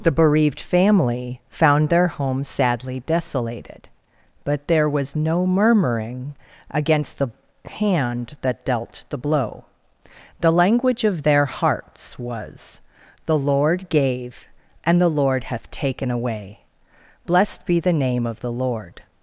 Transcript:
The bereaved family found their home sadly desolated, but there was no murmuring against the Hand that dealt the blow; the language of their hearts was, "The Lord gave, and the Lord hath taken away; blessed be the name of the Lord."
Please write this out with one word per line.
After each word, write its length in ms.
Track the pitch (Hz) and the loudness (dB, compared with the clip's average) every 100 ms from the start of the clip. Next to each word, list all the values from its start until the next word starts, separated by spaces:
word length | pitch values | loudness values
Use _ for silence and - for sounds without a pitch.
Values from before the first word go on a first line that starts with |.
The 80 | 175 | 0
bereaved 480 | 139 160 151 151 147 | 2 4 4 2 -2
family 800 | - 180 196 208 123 123 123 127 _ | -2 2 4 4 2 -2 -8 -10 _
found 380 | - 156 147 151 | 2 4 4 4
their 180 | 170 180 | 2 2
home 360 | - 135 131 | -2 -4 -2
sadly 580 | 143 - 127 120 131 127 | -4 -2 0 0 -6 -10
desolated, 880 | 123 170 - 135 117 120 - - - _ _ _ _ _ | -2 -4 -2 -4 -4 -8 -14 -20 -20 _ _ _ _ _
but 240 | - 143 - | -4 -4 0
there 220 | 160 151 | 2 2
was 260 | 143 135 | 0 -2
no 300 | 151 156 170 | -2 0 0
murmuring 880 | 185 185 220 226 143 113 110 127 135 - - - - | 0 2 4 4 2 -2 -4 -8 -10 -14 -20 -20 -6
against 460 | 151 147 151 147 - | -4 2 0 0 -4
the 120 | 127 - _ _ | -6 -6 _ _
Hand 680 | - - 208 175 123 120 117 - | -20 -4 0 0 0 -4 -8 -4
that 240 | 131 120 | -4 -4
dealt 400 | - 120 - - - | -2 -4 -4 -14 -10
the 80 | 135 | -6
blow; 480 | 147 151 113 - - _ _ _ - - - - | -2 0 -2 -8 -20 _ _ _ -20 -20 -20 0
the 120 | 165 | 2
language 520 | 170 180 240 254 240 | 4 4 4 2 0
of 200 | 214 175 | 0 0
their 220 | 147 147 | 2 2
hearts 720 | 139 - 160 120 - - - - | 2 0 0 0 -6 -14 -12 -10
was, 640 | 120 117 98 - - - - _ - _ - | -8 -8 -10 -14 -16 -16 -18 _ -20 _ 0
"The 100 | 156 | 0
Lord 520 | 139 139 151 180 190 | 2 2 2 0 0
gave, 580 | 156 135 127 123 - - - _ _ | 2 2 -2 -8 -14 -20 -20 _ _
and 160 | - 175 | 2 4
the 100 | 175 | 4
Lord 320 | 147 135 131 | 2 2 0
hath 260 | - 120 - | -2 -8 -6
taken 400 | - 139 127 127 | -4 -4 -2 -4
away; 520 | 120 123 110 95 - _ _ _ _ _ _ - | -2 -4 -6 -10 -20 _ _ _ _ _ _ 0
blessed 400 | 175 180 - - | 2 2 -2 0
be 140 | 175 | 0
the 120 | 180 | 2
name 320 | 165 131 123 | 2 2 0
of 140 | 117 110 | -2 -4
the 140 | 120 | -6
Lord." 500 | 120 131 113 90 - - _ | -2 -2 -4 -8 -18 -20 _